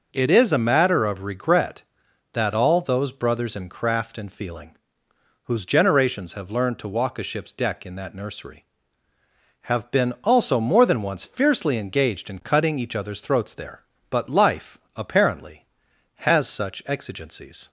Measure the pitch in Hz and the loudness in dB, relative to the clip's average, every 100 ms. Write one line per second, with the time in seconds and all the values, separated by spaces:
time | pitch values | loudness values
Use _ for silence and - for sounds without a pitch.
0 | _ - 131 202 240 139 113 135 185 170 | _ -2 6 6 6 2 4 4 4 2
1 | 107 95 98 95 - 175 92 - _ _ | 0 -2 -6 -6 2 2 2 -8 _ _
2 | _ _ _ 123 107 107 131 175 170 127 | _ _ _ -2 -2 2 2 2 2 -2
3 | 135 - 120 117 120 101 90 - 117 113 | -2 -2 -2 0 -4 -6 -10 -4 -2 -2
4 | 110 - 101 - 98 82 78 _ _ _ | -4 -10 -12 -10 -10 -10 -16 _ _ _
5 | _ _ _ _ - 117 92 143 196 143 | _ _ _ _ -4 -4 0 2 4 4
6 | 131 - 87 107 92 113 127 113 104 104 | 2 -2 -10 -12 -6 -2 -2 -4 -6 -4
7 | 131 - 98 107 - - 117 95 92 92 | -4 -4 -8 -8 -10 -4 -4 -4 -10 -10
8 | 95 98 104 - 69 - _ _ _ _ | -10 -10 -12 -12 -16 -18 _ _ _ _
9 | _ _ _ _ _ _ - 120 - 135 | _ _ _ _ _ _ -2 -2 0 0
10 | 123 123 208 247 - 123 113 202 240 127 | 0 -2 4 4 4 0 4 6 6 4
11 | 98 98 - - 285 269 160 117 98 139 | -2 -6 -10 0 2 2 0 -2 0 0
12 | 131 98 - 95 - 151 160 147 117 110 | 0 0 -8 -12 0 2 2 -2 -4 -4
13 | 101 101 - 135 107 - 73 - _ _ | -6 -8 0 0 0 -10 -14 -14 _ _
14 | _ 123 120 156 196 85 - - _ - | _ -4 0 4 4 2 -10 -20 _ -12
15 | 107 190 180 78 80 - _ _ _ _ | 0 2 2 0 -12 -20 _ _ _ _
16 | _ _ - 165 135 - 98 - - 143 | _ _ 2 2 2 -4 -6 -6 -6 -6
17 | - 95 78 - 69 - - | -6 -12 -12 -14 -12 -10 -10